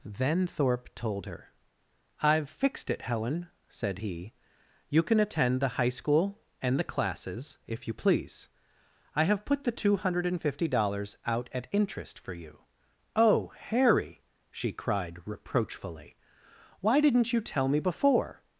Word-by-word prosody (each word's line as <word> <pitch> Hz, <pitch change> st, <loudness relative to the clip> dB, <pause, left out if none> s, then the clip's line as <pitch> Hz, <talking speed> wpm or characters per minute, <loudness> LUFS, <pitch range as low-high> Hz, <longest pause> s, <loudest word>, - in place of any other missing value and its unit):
Then 135 Hz, -, 0 dB
Thorpe 125 Hz, -7 st, -1 dB
told 105 Hz, -5 st, -4 dB
her. -, -, -11 dB, 0.7 s
"I've 150 Hz, -1 st, +4 dB
fixed 275 Hz, 0 st, -1 dB
it, -, -, -2 dB
Helen," 125 Hz, +9 st, -2 dB, 0.2 s
said 100 Hz, -4 st, -4 dB
he. 95 Hz, 0 st, -7 dB, 0.6 s
"You 160 Hz, +3 st, +5 dB
can 225 Hz, +6 st, +3 dB
attend 145 Hz, -12 st, +2 dB
the 135 Hz, -3 st, 0 dB
High 125 Hz, -, +3 dB
School 155 Hz, +10 st, +1 dB, 0.2 s
and 130 Hz, +1 st, +2 dB
the -, -, -1 dB
classes, -, -, -4 dB
if -, -, -7 dB
you -, -, -2 dB
please. -, -, 0 dB, 0.7 s
I 155 Hz, -, +5 dB
have 210 Hz, +3 st, +1 dB
put 285 Hz, 0 st, 0 dB
the 240 Hz, -, +1 dB
two 205 Hz, -2 st, +2 dB
hundred 180 Hz, -2 st, -1 dB
and 180 Hz, -1 st, -1 dB
fifty 155 Hz, +1 st, -1 dB
dollars 100 Hz, -5 st, 0 dB
out 120 Hz, +1 st, -1 dB
at 125 Hz, -1 st, -4 dB
interest 205 Hz, -1 st, -1 dB
for 90 Hz, -, -8 dB
you." 80 Hz, -3 st, -14 dB, 0.5 s
"Oh, 225 Hz, -1 st, +5 dB
Harry!" 240 Hz, -1 st, +2 dB, 0.3 s
she -, -, -3 dB
cried 90 Hz, -4 st, -3 dB
reproachfully. 85 Hz, -6 st, -4 dB, 0.6 s
"Why 230 Hz, +8 st, +5 dB
didn't 245 Hz, -5 st, +4 dB
you 235 Hz, -, +3 dB
tell 135 Hz, -10 st, -1 dB
me 150 Hz, +2 st, +3 dB
before!" 190 Hz, -, +1 dB
145 Hz, 150 wpm, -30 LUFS, -, 0.7 s, You